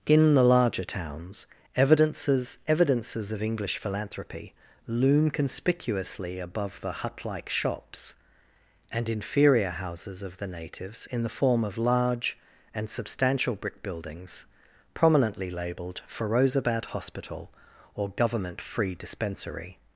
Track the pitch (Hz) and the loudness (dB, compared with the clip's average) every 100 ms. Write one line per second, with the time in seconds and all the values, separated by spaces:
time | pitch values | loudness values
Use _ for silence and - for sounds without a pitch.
0 | - 156 156 143 123 127 123 - 90 98 | 6 6 8 8 8 6 4 0 -6 -6
1 | 80 76 87 101 - _ _ - 135 151 | -6 -8 -10 -14 -16 _ _ 0 6 6
2 | 156 135 - 135 123 - - 156 151 123 | 6 2 0 0 0 -8 -2 2 4 2
3 | 110 117 101 107 110 110 101 - 104 98 | -2 -6 -4 -2 -2 -2 -4 -4 -4 -4
4 | 104 - - 82 87 _ _ _ - 117 | -4 -10 -10 -12 -14 _ _ _ -6 0
5 | 135 143 156 - 139 - - 175 - 98 | 4 4 2 0 -2 0 -2 -2 -2 -2
6 | 90 - 90 92 90 107 101 - 95 - | -2 -6 -6 -6 -6 -4 -6 -6 -8 -4
7 | 120 - 110 95 - - 131 85 _ - | -8 -6 -8 -8 -6 -4 -2 -4 _ -10
8 | - - _ _ _ _ _ _ _ 117 | -10 -14 _ _ _ _ _ _ _ -4
9 | 117 110 - 143 147 123 95 82 90 85 | -2 -4 0 4 6 6 2 -4 -6 -6
10 | - 92 98 92 98 87 80 - 95 107 | -10 -8 -10 -6 -8 -6 -10 -10 -10 -10
11 | - 120 113 - 135 120 107 110 120 123 | -6 -4 -4 2 2 4 0 0 2 2
12 | 123 120 120 - _ _ _ 110 107 - | 2 0 -4 -8 _ _ _ -8 -4 -4
13 | 104 - 127 135 - 104 104 - 98 85 | -2 0 2 2 -2 -4 -8 -8 -8 -6
14 | 82 82 92 - - _ _ _ _ - | -8 -12 -10 -10 -10 _ _ _ _ 2
15 | 165 156 110 101 92 87 87 87 90 - | 6 6 4 0 -4 -4 -6 -6 -8 -10
16 | - - 110 117 135 135 123 117 - 98 | -12 -4 0 4 4 2 0 -2 -4 -6
17 | - - - 80 85 _ - - - - | -6 -8 -10 -10 -12 _ -20 -20 -14 -6
18 | 101 95 117 117 90 85 - - 98 92 | -4 0 0 2 -4 -8 -8 -2 -2 -2
19 | - - 107 95 - 78 87 - _ | -8 -4 -4 -4 -6 -8 -12 -18 _